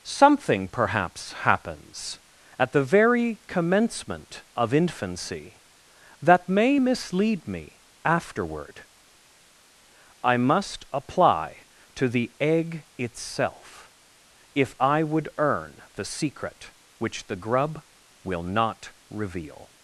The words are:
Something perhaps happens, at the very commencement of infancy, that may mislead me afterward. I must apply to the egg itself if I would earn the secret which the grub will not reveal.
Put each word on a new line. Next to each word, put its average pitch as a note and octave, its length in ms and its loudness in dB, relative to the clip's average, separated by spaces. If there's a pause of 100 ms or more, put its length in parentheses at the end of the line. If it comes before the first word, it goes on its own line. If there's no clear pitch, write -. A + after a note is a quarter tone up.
Something D3 640 4
perhaps G#2 640 -2
happens, - 840 -2 (380)
at B2+ 140 0
the C#3+ 120 4
very A3+ 640 2
commencement F3 960 -2 (120)
of A#2 180 0
infancy, F#2 880 -2 (600)
that F3 280 4
may A#3 300 4
mislead A3 720 0
me E2+ 340 -10 (240)
afterward. E2+ 760 -4 (1400)
I B2 140 4
must D3 540 0
apply G#2+ 760 0 (300)
to C3 120 0
the A#2+ 320 -2
egg D#3+ 460 -2 (120)
itself - 920 -8 (640)
if C#3 240 0
I D3 240 4
would D3+ 340 -2
earn E2+ 440 -2 (120)
the G2+ 120 -8
secret - 680 -8 (260)
which - 300 -6
the G#2+ 80 -6
grub C3 460 -2 (420)
will F2 200 -4
not G#2+ 480 -2 (180)
reveal. F#2 600 -10 (120)